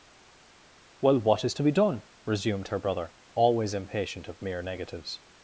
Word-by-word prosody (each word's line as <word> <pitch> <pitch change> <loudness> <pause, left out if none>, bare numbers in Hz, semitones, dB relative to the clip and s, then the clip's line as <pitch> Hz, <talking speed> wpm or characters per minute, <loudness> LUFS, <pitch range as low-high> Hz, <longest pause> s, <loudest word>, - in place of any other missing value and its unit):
'Well, 135 -1 +6
what 110 +2 +3
is 125 - +1
to 145 - -3
be 150 0 +5
done?' 205 +2 +3 0.2
resumed 100 -2 -1
her - - -2
brother, - - -3 0.2
always 115 -3 +4
impatient 95 -2 -5
of - - -13
mere 90 -2 -5
negatives. 90 0 -8
110 Hz, 155 wpm, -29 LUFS, 95-125 Hz, 0.2 s, Well